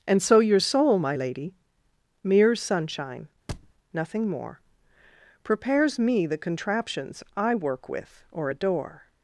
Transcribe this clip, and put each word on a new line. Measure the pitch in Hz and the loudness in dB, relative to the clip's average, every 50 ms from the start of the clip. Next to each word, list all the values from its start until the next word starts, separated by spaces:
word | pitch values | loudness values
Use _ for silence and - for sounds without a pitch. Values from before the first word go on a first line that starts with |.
| _ | _
And | - 196 196 | 2 2 2
so | - - 233 220 | 6 6 6 6
your | 226 214 208 190 | 8 6 4 4
soul, | - - - 269 302 294 220 | 4 2 2 4 4 4 4
my | 185 156 135 | 4 2 -2
lady | 143 131 131 127 131 131 143 185 _ _ _ _ _ _ _ _ _ _ _ _ _ _ | -2 -2 -4 -6 -6 -6 -10 -10 _ _ _ _ _ _ _ _ _ _ _ _ _ _
(Mere | - 190 196 202 214 226 240 | -2 4 4 6 6 6 4
sunshine, | - - - 214 175 156 156 - - 143 131 123 117 - - _ _ _ - - - - _ _ _ _ _ | 0 -2 -4 -2 -2 -2 -6 -8 -10 -10 -10 -10 -14 -14 -18 _ _ _ -14 -14 -14 -14 _ _ _ _ _
nothing | - 165 160 - - 214 226 208 | -6 -6 -6 -4 -4 -4 -4 -4
more) | 170 123 120 113 - _ _ _ _ _ _ _ _ _ _ _ _ _ _ _ _ _ _ | -4 -6 -8 -12 -14 _ _ _ _ _ _ _ _ _ _ _ _ _ _ _ _ _ _
Prepares | - 220 214 - 240 277 285 302 294 - - | -4 -4 -2 0 0 2 2 2 0 0 0
me | 226 240 254 214 170 | 0 0 2 0 0
the | 151 156 | -2 -4
contraptions | 151 - 180 170 160 - 214 202 226 233 - - 151 139 - - - - _ _ | -6 -4 -6 -6 -4 -4 -4 -4 -4 -4 -6 -8 -10 -10 -10 -14 -18 -20 _ _
I | 202 202 233 240 | -4 -2 0 -2
work | 214 165 143 131 - - - | 0 -2 -4 -4 -4 -8 -8
with | - 67 - - - - _ _ | -8 -8 -8 -12 -20 -20 _ _
or | - 175 156 | -8 -6 -4
adore. | 135 135 - 196 190 185 156 131 - 160 - - _ _ _ | -6 -4 -2 -2 -2 -2 -2 -4 -8 -14 -20 -20 _ _ _